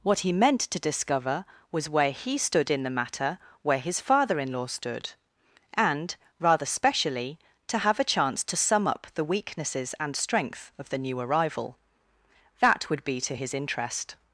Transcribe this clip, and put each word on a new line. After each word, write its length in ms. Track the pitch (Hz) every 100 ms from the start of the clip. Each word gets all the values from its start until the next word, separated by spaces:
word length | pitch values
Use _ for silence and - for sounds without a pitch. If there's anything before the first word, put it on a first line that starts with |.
What 160 | 190 202
he 140 | 185
meant 280 | 180 254 262
to 180 | - -
discover 640 | 156 - - 139 127 147 - - _
was 180 | 165 151
where 220 | 151 143
he 260 | 131 247 269
stood 340 | - 175 143
in 120 | 139
the 60 | 131
matter 480 | 127 120 - 139 180 - _
where 180 | 147 135
his 200 | 131 180
father 400 | - 269 269 160
in 120 | 135
law 140 | 127
stood, 460 | 123 - 123 120 - - _ _ _ _ _
and, 420 | - 202 147 175 - _ _
rather 260 | 170 160
specially, 720 | 143 - 254 - 160 127 123 156 _ _ -
to 120 | 220
have 200 | 202 214
a 40 |
chance 400 | 269 - 139 -
to 120 | - 170
sum 300 | - 214 185
up 200 | - -
the 100 | -
weaknesses 680 | 151 196 - - 151 135 127 -
and 160 | 147
strength 560 | 139 - 220 127 - - -
of 120 | -
the 80 | 135
new 220 | 131 127
arrival. 580 | 123 151 160 - 117 - _ _ _ _ _ _ _ _
That 300 | 240 - -
would 140 | 147
be 180 | - 127
to 140 | -
his 200 | 123 131
interest. 600 | 135 143 - 117 - - - _